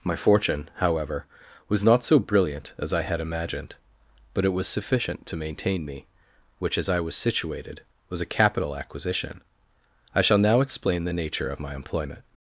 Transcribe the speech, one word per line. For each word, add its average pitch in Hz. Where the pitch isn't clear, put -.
My 87
fortune, 82
however, 76
was 104
not 117
so 156
brilliant 92
as 80
I 82
had 82
imagined, 82
but 92
it 95
was 92
sufficient -
to -
maintain 80
me, 69
which, 90
as 87
I 90
was 82
situated, 78
was 87
a 87
capital 90
acquisition. -
I 98
shall 104
now 104
explain 90
the 87
nature 80
of 69
my 71
employment. 73